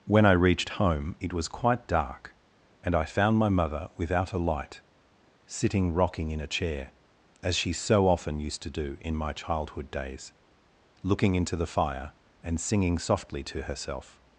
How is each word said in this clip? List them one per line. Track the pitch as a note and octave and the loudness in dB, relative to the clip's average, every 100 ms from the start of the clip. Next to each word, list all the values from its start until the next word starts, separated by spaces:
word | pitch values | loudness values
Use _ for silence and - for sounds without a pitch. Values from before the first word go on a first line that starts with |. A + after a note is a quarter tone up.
When | - G#2 | 6 6
I | G#2+ | 8
reached | F2+ F2+ F2 - | 8 6 4 -2
home, | - G2 D2+ D2 - | 0 2 2 -4 -6
it | F2+ | -6
was | F2 D#2+ | -4 -6
quite | - A#2+ B2 - | -2 0 0 0
dark | E2+ C2+ C2 - _ _ _ _ _ | -2 -2 -10 -18 _ _ _ _ _
and | F2+ | 0
I | E2+ | 0
found | D#2 - G2+ A2 | 0 2 4 4
my | G#2+ | 4
mother | F#2+ D#2+ D2 E2 - | 2 0 -2 -8 -8
without | E2 F2 F#2 | -2 0 0
a | F#2+ | -2
light, | E2+ D2 C#2 - _ _ _ _ _ _ _ | 0 -2 -6 -16 _ _ _ _ _ _ _
sitting | - A2 G2+ F2+ | -4 0 0 2
rocking | E2 F2+ - D#2+ | 2 0 0 -4
in | D#2 | -4
a | D2+ | -6
chair, | - F2 C#2+ C2 _ _ _ _ _ | -4 -4 -4 -8 _ _ _ _ _
as | F2+ F2 | -4 -2
she | F#2+ | -2
so | E2+ - G#2+ F#2+ | -4 2 4 6
often | F2 - D2+ | 4 0 -6
used | D2 - | -6 -8
to | - | -8
do | C#2+ C#2+ C#2 | -6 -6 -6
in | E2 D#2 | -4 -4
my | D2+ | -4
childhood | C#2+ - D#2+ D2 - C#2 | -6 -4 -4 -4 -10 -8
days, | C#2+ C2+ C2 - _ _ _ _ _ _ _ | -8 -8 -12 -16 _ _ _ _ _ _ _
looking | F#2 G2 G#2 F2+ | -2 2 4 2
into | E2+ E2 | 0 -2
the | E2 | -2
fire | - D2+ C2 C2+ _ _ _ | 0 0 -2 -10 _ _ _
and | E2+ E2 | -6 -4
singing | - G#2 F2+ E2+ | 0 2 2 0
softly | - G2 - C#2+ | 0 -2 -2 -10
to | C2+ - | -8 -8
herself. | C2+ C#2+ - C2+ - - _ | -8 -8 -8 -10 -12 -20 _